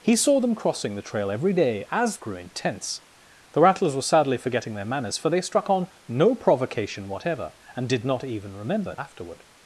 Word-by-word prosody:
He 230 - +6
saw 275 +4 +6
them 250 -3 +1
crossing 165 - -2
the 100 - -8
trail 105 -3 -4
every 160 - 0
day 120 - +2
as 225 0 +1
grew 105 -4 -9
intense. 90 0 -5 0.5
The - - +4
rattlers 190 -6 +6
were 135 - -2
sadly 145 -3 +4
forgetting 120 -3 -3
their 100 -1 -7
manners, 135 +7 -3
for 160 - 0
they 175 +2 +3
struck 195 +2 -1
on 190 -2 +3 0.2
no 160 - +4
provocation 110 - 0
whatever, 155 +12 -5 0.2
and 125 0 -4
did 130 -3 0
not 130 -1 -1
even 105 -6 -8
remember 185 - -4
afterward. - - -12
135 Hz, 195 wpm, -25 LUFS, -, 0.5 s, He